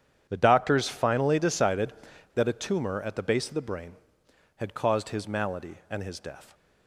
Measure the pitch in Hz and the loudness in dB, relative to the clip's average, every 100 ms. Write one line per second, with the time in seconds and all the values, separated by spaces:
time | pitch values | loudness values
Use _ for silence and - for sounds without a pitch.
0 | _ _ _ 92 117 127 - 139 - - | _ _ _ 4 6 6 6 2 2 0
1 | 117 120 139 156 165 - 104 95 120 - | 2 2 2 2 0 2 2 2 -2 -6
2 | - - _ - 117 117 - 196 113 95 | -20 -20 _ 0 0 -2 -4 -2 -2 -4
3 | 107 - 92 117 - 151 123 90 85 90 | -6 -6 -2 -2 -2 -8 -6 -8 -8 -18
4 | _ _ _ _ _ _ 107 - 117 107 | _ _ _ _ _ _ -10 -2 0 0
5 | - 110 104 104 104 90 85 78 _ 107 | -2 -8 -4 -4 -4 -6 -12 -18 _ -8
6 | 95 85 82 67 - _ _ _ | -8 -10 -14 -16 -20 _ _ _